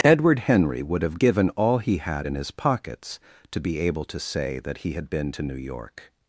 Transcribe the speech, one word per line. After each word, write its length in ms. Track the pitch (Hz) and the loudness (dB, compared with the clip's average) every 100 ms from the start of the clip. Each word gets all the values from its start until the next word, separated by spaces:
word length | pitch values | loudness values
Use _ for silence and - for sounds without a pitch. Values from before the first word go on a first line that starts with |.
Edward 360 | 143 160 160 135 | 6 6 6 4
Henry 420 | - 113 78 64 | 4 4 4 0
would 220 | 73 87 | -4 -2
have 160 | 82 82 | -2 2
given 320 | 123 101 95 | 4 4 2
all 280 | - 110 123 | 2 0 2
he 200 | 110 90 | 0 -2
had 280 | 90 76 | -2 -4
in 120 | 73 71 | -4 -6
his 160 | 71 | -8
pockets 680 | - 151 123 - 57 - - _ _ _ | -2 -2 0 -4 -14 -14 -18 _ _ _
to 100 | - | -6
be 200 | 85 80 | -4 0
able 260 | 87 78 76 | -2 -2 -6
to 140 | 76 | -10
say 400 | - 80 67 65 | -6 -4 -4 -6
that 200 | 71 71 | -8 -6
he 140 | 87 | -6
had 160 | 78 73 | -6 -6
been 240 | 80 73 | -4 -4
to 120 | 69 | -6
New 120 | 71 | -8
York. 560 | 65 65 62 55 - - _ | -8 -10 -10 -14 -18 -20 _